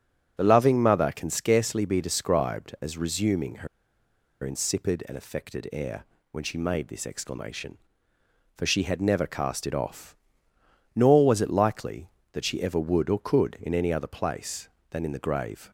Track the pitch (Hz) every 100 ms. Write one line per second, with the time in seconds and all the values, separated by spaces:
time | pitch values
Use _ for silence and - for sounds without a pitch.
0 | _ _ _ - 101 117 131 123 117 98
1 | 73 - 82 - - 113 110 113 101 92
2 | 80 - - 85 64 55 - - 78 82
3 | 82 85 107 92 67 - 85 _ _ _
4 | _ _ _ _ 67 67 - 98 - 87
5 | - 67 - 76 - 64 - 71 67 53
6 | - _ _ 76 73 82 85 87 62 55
7 | 55 - - 64 55 - - - _ _
8 | _ _ _ _ _ - 85 98 92 87
9 | 98 95 78 - 69 - 71 71 58 -
10 | - _ _ _ _ _ _ _ _ 110
11 | 127 147 139 107 107 90 107 - - 52
12 | - _ _ 76 - - 90 85 80 87
13 | 78 101 - 143 85 - - 87 87 80
14 | - - 85 57 - - - _ _ 80
15 | 80 69 - 71 58 50 -